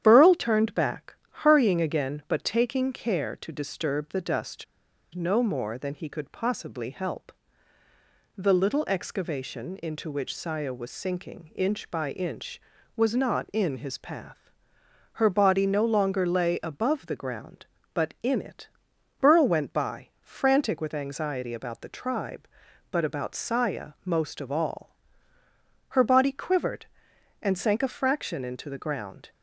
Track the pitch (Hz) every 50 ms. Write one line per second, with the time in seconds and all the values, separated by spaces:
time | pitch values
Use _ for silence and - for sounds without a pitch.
0 | _ 214 226 262 302 370 349 349 - 233 220 214 220 220 - - 151 123 - -
1 | _ - - _ _ _ _ - - 302 311 294 247 208 180 170 165 151 165 151
2 | 135 135 147 151 - _ 160 147 _ - - 233 247 233 - 262 254 262 247 -
3 | - 240 202 160 127 110 - - - - 147 151 143 - - - - 147 139 147
4 | 151 _ - 190 175 - 151 117 113 - - - - _ _ _ _ _ _ _
5 | _ _ - 180 165 170 196 233 247 214 165 135 110 104 113 131 - 143 147 -
6 | 165 147 - 160 143 _ - - - 247 240 - - 143 113 123 117 123 135 -
7 | 190 180 127 - _ - _ _ _ _ _ _ _ _ _ _ _ _ _ _
8 | _ _ _ _ _ _ _ - 180 202 190 180 185 202 262 294 311 - 196 180
9 | - - - 196 175 180 156 135 131 - - 123 113 151 190 - - 160 156 147
10 | - 156 139 143 131 - - - - 170 156 156 151 135 127 123 123 123 - -
11 | - 185 180 175 - - - - - - - - 185 190 208 - - _ - 165
12 | 156 143 - - 185 160 117 - - - - - _ _ _ _ _ _ _ -
13 | 226 220 214 247 269 247 170 127 - - - 220 202 160 131 117 117 139 - -
14 | - - 160 120 - - - _ _ _ _ _ _ _ _ _ _ _ _ _
15 | _ _ _ - 226 208 185 208 202 190 185 196 196 196 196 202 220 226 220 208
16 | 196 190 185 190 185 175 175 180 175 170 175 - - 170 143 _ 220 269 311 277
17 | - - 151 - - 131 120 110 135 - - - - _ _ _ _ _ _ 175
18 | 160 156 - _ - 254 277 196 - - - - - _ _ _ _ _ _ _
19 | _ _ _ _ - 277 320 349 302 208 175 156 147 131 _ 156 139 117 117 117
20 | 127 _ _ _ _ - - - - 269 269 285 - - 165 - 160 151 - 147
21 | 143 139 139 - 156 151 143 127 127 120 117 113 - 123 117 _ - - - -
22 | - 254 254 214 139 - - - _ _ _ - - - - _ _ _ - 175
23 | 160 147 - 147 127 - - - - - 226 247 247 208 139 - - 143 - _
24 | _ 180 175 165 156 - - - 147 120 139 156 165 - - - - _ _ _
25 | _ _ _ _ _ _ _ _ _ _ _ _ _ _ _ _ _ _ - 226
26 | 247 220 254 262 262 277 - - - - 370 359 226 151 104 - - - _ _
27 | _ _ _ _ _ _ _ _ - 208 190 180 - 226 202 220 277 247 - -
28 | - 262 285 285 - - 180 139 127 127 123 - - 147 139 131 - 151 147 127
29 | 104 98 98 - - - _ _